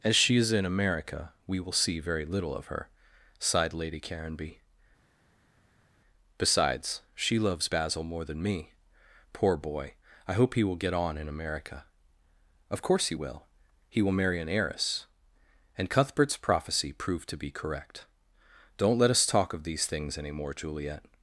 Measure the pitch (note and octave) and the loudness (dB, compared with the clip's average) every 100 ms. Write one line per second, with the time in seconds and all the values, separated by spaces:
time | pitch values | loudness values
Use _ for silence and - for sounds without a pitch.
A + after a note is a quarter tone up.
0 | A2+ A2 - B2 A2+ A2 F#2 F#2 G2+ E2 | 4 4 6 4 4 2 2 2 2 0
1 | - D2 E2 _ - F#2 F2+ - - E2 | -4 -10 -12 _ -6 -4 -2 0 0 -2
2 | E2+ E2 D2+ G2 E2+ C2 - - - _ | -2 -4 -2 -2 -2 -6 -6 -8 -10 _
3 | _ _ - _ - F2+ E2 E2 D#2+ D#2 | _ _ -20 _ 0 2 0 -2 -6 -6
4 | - E2 D#2+ D#2 D#2+ - _ _ _ _ | -10 -8 -8 -8 -10 -12 _ _ _ _
5 | _ _ _ _ _ _ _ _ _ _ | _ _ _ _ _ _ _ _ _ _
6 | _ _ _ _ F2+ - D2 B1+ - - | _ _ _ _ 2 4 4 0 -6 -8
7 | _ - - A2+ G#2+ E2+ - E2 D#2+ - | _ -6 0 2 2 0 -2 0 0 -4
8 | E2 E2+ D#2 D2+ G2 F2+ D#2 _ _ _ | -4 -6 -6 -4 -2 -4 -6 _ _ _
9 | - - _ - G2 E2 D2+ D2 C#2 _ | -20 -20 _ 2 2 4 -2 -6 -8 _
10 | - - - F#2 B2 A#2+ G2+ F2 F#2 F2 | -20 -16 -4 4 4 4 0 0 0 0
11 | E2+ D2+ D2+ D2 D#2+ D#2 - D2 - _ | 0 -2 -6 -6 -4 -6 -8 -16 -18 _
12 | _ _ _ _ _ _ _ - - F#3 | _ _ _ _ _ _ _ -6 0 2
13 | - D#2 C2+ D#2 _ _ _ _ _ A#2 | 2 -4 -6 -10 _ _ _ _ _ 0
14 | G2 F#2+ F#2+ F2 D#2+ G2+ F2 - - - | 2 2 2 0 0 0 0 -2 -4 -4
15 | - _ _ _ _ _ _ - F2+ - | -10 _ _ _ _ _ _ -6 2 2
16 | C#3 - C#3+ - - E2+ - - C#2+ - | 2 4 2 2 2 2 2 -4 -4 -4
17 | - E2+ - D2+ C#2+ - D#2 D2+ - - | -2 -2 -4 -8 -8 -6 -6 -6 -8 -20
18 | - _ _ _ _ - - - G2+ A#2+ | -20 _ _ _ _ -20 -20 2 4 6
19 | A#2+ B2 - G#2+ F#2 E2+ D#2 D#2 - D#2 | 6 6 4 4 2 -2 -6 -4 -2 -2
20 | D2 D#2 D2 D2+ D2 C#2+ D#2 D2+ D2 D2 | -4 -6 -6 -6 -6 -6 -6 -6 -6 -8
21 | - _ | -14 _